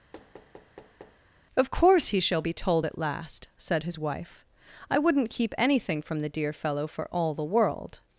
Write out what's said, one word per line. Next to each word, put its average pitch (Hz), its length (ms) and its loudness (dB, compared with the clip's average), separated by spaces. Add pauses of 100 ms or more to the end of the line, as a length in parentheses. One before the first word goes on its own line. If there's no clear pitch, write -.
(1600)
"Of 262 160 2
course 370 380 6
he 196 100 2
shall 165 220 0
be 165 120 -4
told 165 340 2
at - 140 -6
last," 156 480 -6 (100)
said 156 280 -2
his 170 140 -4
wife. 151 460 -6 (460)
"I - 80 4
wouldn't 285 320 2
keep - 260 -2
anything 220 460 0
from 156 160 -6
the 151 100 -4
dear 151 240 -4
fellow 151 360 -4
for - 220 -8
all 165 240 -2
the 151 80 -4
world. 180 580 0 (180)